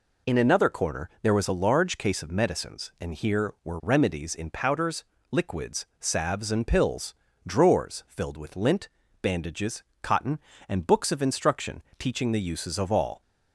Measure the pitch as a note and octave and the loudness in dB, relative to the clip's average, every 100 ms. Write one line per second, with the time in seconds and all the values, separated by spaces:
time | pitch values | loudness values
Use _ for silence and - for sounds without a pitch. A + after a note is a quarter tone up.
0 | _ _ - B2 A#2+ F#3 F3+ - E2+ C2 | _ _ 2 4 6 6 4 2 -2 -2
1 | D2+ _ A2 G#2 G2 F#2 G2 C#3+ F3+ - | -10 _ 2 2 2 2 4 4 2 -2
2 | G#2 F2+ D2+ F#2 A2+ E2+ - G#1+ - _ | -2 -2 -4 -2 -2 -2 -10 -12 -16 _
3 | E2+ D#2 A2+ G#2 G#2 _ D#2 E2 F2+ C#3+ | -10 -4 -2 0 -2 _ -10 -6 2 4
4 | A#2+ D2+ D#2+ - D#2+ - C3 C#3+ E3 D#3+ | 4 0 -8 -8 -8 -4 -2 0 -2 -6
5 | _ _ _ D3+ - D#2+ A#1+ - - _ | _ _ _ -4 -2 -8 -8 -10 -12 _
6 | - F#2 E2 G2+ G#2+ A2 A#2 F#3 G#2+ B1 | -4 -2 -2 -4 -2 -2 2 2 2 -2
7 | - _ _ _ - G2 F3 G2+ A#1+ - | -12 _ _ _ -4 4 6 4 0 -12
8 | _ - D2+ D2+ D2 F#2 A2+ G3 - _ | _ -6 -6 -6 -12 0 2 2 -2 _
9 | _ _ G2 F2+ E2 D2+ G#2 - _ _ | _ _ -2 0 -4 -4 -6 -6 _ _
10 | - G2+ B2+ D3+ _ - - G2 E2 A3 | 0 0 0 -6 _ -20 -4 -2 2 2
11 | - D3 C3+ - D#3 - - - _ _ | 2 0 -2 2 0 0 -8 -10 _ _
12 | C3+ - A#2+ A2+ F2+ D#2+ F2+ E2 F#2 G#2 | -6 -2 0 0 -2 -4 -6 -4 2 2
13 | B1 - _ _ _ | 0 -6 _ _ _